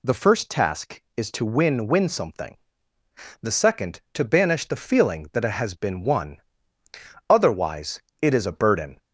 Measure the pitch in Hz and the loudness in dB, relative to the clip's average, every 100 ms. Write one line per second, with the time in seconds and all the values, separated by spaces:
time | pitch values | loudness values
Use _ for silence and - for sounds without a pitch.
0 | 127 123 196 220 - - 87 78 - - | -2 2 4 2 0 0 0 0 -12 -18
1 | _ - 110 - 110 117 165 127 107 175 | _ -8 -8 -4 -2 0 0 0 0 0
2 | 190 - 85 - 67 - _ _ _ _ | 0 -4 -10 -10 -14 -14 _ _ _ _
3 | _ - - - 113 - 220 - 90 - | _ -20 -20 -12 -6 2 2 2 -10 -10
4 | _ - 120 165 185 160 - 147 - 254 | _ -6 2 2 2 0 -4 -8 0 2
5 | 135 80 78 120 110 101 113 87 101 92 | 2 0 -6 -4 -2 -2 -6 -4 -6 -4
6 | 104 139 73 71 _ _ _ _ _ - | -2 -2 -4 -14 _ _ _ _ _ -20
7 | - - _ 220 190 92 82 78 78 - | -20 -20 _ 6 6 2 -4 -4 -10 -14
8 | _ _ 151 131 92 80 107 95 71 67 | _ _ 2 2 0 0 2 2 -2 -14
9 | _ | _